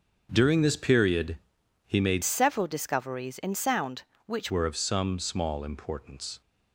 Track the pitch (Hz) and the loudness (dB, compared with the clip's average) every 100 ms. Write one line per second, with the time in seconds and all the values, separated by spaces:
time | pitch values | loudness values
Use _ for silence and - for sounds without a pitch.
0 | _ _ _ - 135 160 151 - - 123 | _ _ _ 4 4 6 2 0 4 6
1 | 98 85 82 82 _ _ _ _ _ 101 | 6 2 -2 -6 _ _ _ _ _ 2
2 | 98 92 - - 262 233 175 151 - 135 | 2 0 -2 2 2 2 -4 -4 -2 -4
3 | 135 127 127 - 185 196 262 233 135 127 | -2 -8 -8 -8 -6 -2 -2 -2 -4 -8
4 | - _ - 226 - 92 80 - - 98 | -18 _ -8 -6 -2 0 0 -2 -2 0
5 | 95 90 - 92 80 76 73 73 - 76 | 0 -2 -4 -2 -2 -4 -6 -8 -8 -10
6 | - 69 - - _ _ _ | -10 -14 -12 -14 _ _ _